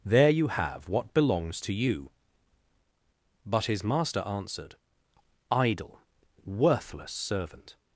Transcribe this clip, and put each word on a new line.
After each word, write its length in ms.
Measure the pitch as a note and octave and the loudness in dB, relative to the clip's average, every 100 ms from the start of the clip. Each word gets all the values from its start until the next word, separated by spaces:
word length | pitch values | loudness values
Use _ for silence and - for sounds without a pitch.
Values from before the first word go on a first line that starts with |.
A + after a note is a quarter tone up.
There 260 | G2+ A#2+ D3 | 4 6 6
you 180 | D#3 D3+ | 4 0
have 420 | - D#2 C2+ - | 0 -4 -6 -4
what 240 | G#2 - | -4 0
belongs 480 | D#3 C#3+ F2+ E2 - | 2 2 0 -2 -8
to 120 | - | -6
you.' 380 | G2+ B2+ D#2+ C2+ _ _ _ _ _ _ _ _ _ _ _ _ _ | -2 -2 -2 -8 _ _ _ _ _ _ _ _ _ _ _ _ _
"But 200 | G2+ G#2+ | 0 0
his 180 | - G#2 | 2 -2
master 380 | G#2 D3 E3 - | 0 -2 -2 -4
answered, 540 | G2 G2+ F#2 - D#2 - _ _ _ _ _ _ _ | -4 -6 -6 -12 -12 -20 _ _ _ _ _ _ _
'Idle, 500 | B2 B2 G2 F2+ - _ _ _ _ | 2 2 0 -6 -16 _ _ _ _
worthless 680 | - G2+ D#3 C#3 - C#2+ - | -8 2 4 4 -2 -14 -10
servant! 640 | - - G2+ E2+ - - - _ | -10 -4 -4 -4 -12 -20 -20 _